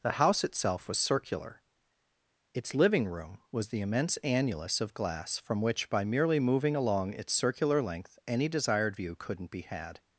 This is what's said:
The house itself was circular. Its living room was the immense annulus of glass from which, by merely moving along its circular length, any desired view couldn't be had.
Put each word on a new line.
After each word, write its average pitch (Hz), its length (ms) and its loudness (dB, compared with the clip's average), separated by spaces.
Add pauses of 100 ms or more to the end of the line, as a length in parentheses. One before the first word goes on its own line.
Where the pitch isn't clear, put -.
The 120 80 0
house 175 320 4
itself - 440 0
was 95 100 -4
circular. - 640 -2 (920)
Its - 200 -6
living 151 340 4
room 85 340 -8 (100)
was 110 180 -2
the 110 120 -2
immense 113 420 0
annulus 123 580 0
of 107 120 -4
glass 82 440 -4
from 104 240 -2
which, 113 280 0
by 104 140 2
merely 147 360 2
moving 135 360 2
along 104 380 0
its - 200 -8
circular 143 500 2
length, 87 340 -6 (100)
any 123 200 2
desired 107 480 2
view 87 200 -6
couldn't 90 360 -8
be 90 120 -8
had. 82 380 -10 (180)